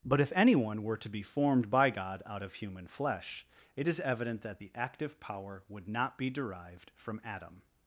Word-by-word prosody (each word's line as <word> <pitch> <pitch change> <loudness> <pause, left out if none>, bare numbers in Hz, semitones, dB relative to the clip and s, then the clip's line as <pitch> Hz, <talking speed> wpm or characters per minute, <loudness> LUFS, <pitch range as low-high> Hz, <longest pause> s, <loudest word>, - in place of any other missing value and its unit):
But 140 +3 +5
if 140 - +2
anyone 125 - +6
were 110 0 -1
to 110 0 -10
be 105 0 -6
formed 130 +2 +3
by 135 +4 +7
God 95 -3 -6
out 100 -2 -8
of 100 - -9
human 95 -4 -10
flesh, - - -4 0.3
it 140 - -2
is 170 +1 +2
evident 120 - -2
that 105 -5 -9
the 100 -2 -16
active 145 +5 -5
power 100 -2 -10
would 100 -2 -14
not 115 +4 -1
be 130 0 -1
derived 90 -10 -8
from 110 -1 -9
Adam. - - -10
110 Hz, 200 wpm, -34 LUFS, 100-130 Hz, 0.3 s, by